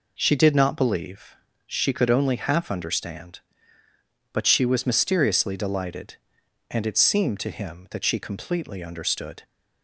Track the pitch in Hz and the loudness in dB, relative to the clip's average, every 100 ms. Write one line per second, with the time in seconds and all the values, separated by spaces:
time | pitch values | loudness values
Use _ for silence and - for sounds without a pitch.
0 | _ - - 143 156 143 139 156 127 92 | _ -4 0 6 6 6 2 4 2 2
1 | 85 95 - - _ _ _ - - 123 | -4 -12 -18 -20 _ _ _ -2 -2 2
2 | 120 123 139 120 - 151 - 92 87 - | 4 4 2 0 0 0 0 -6 -2 -4
3 | - 82 87 - _ _ _ _ _ _ | -4 -10 -12 -18 _ _ _ _ _ _
4 | _ _ _ 117 - - 123 127 - - | _ _ _ -2 2 2 4 2 2 0
5 | - 185 123 - 104 95 101 98 92 85 | 2 2 4 2 -2 -2 -2 -2 -4 -6
6 | 85 - _ _ _ _ _ 117 107 - | -12 -18 _ _ _ _ _ -2 0 2
7 | - 202 165 101 107 - 92 85 92 101 | 2 2 0 -2 -6 -6 -8 -8 -10 -4
8 | - 110 - 98 - 175 - 98 85 85 | -2 -2 -4 -8 -4 -4 -4 -8 -8 -6
9 | 78 - 76 76 - _ _ _ | -4 -4 -6 -12 -20 _ _ _